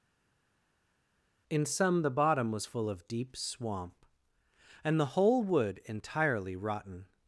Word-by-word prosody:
In 150 -1 +1
some 175 +3 +3
the 145 - +2
bottom 140 -4 +3
was 105 -2 -3
full 115 -3 -4
of 90 -5 -7
deep 120 +2 -6
swamp, 95 -6 -6 0.8
and 155 +1 +2
the 150 - +3
whole 205 - +4
wood 115 - +1
entirely 110 -3 -1
rotten. 100 -2 -7
120 Hz, 125 wpm, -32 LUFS, 105-155 Hz, 0.8 s, whole